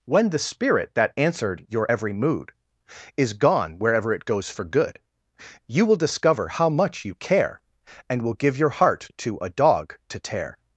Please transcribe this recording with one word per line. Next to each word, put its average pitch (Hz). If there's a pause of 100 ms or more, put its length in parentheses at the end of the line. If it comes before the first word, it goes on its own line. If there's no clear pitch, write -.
When 196
the 156
spirit -
that 110
answered 139
your 110
every 107
mood 117 (640)
Is 120
gone 104
wherever 113
it 85
goes 101
for -
good, 87 (680)
You 175
will 214
discover 135
how 165
much -
you 95
care, - (460)
And 123
will 117
give 139
your 151
heart 147 (180)
to 110
a 92
dog 107 (120)
to -
tear! - (160)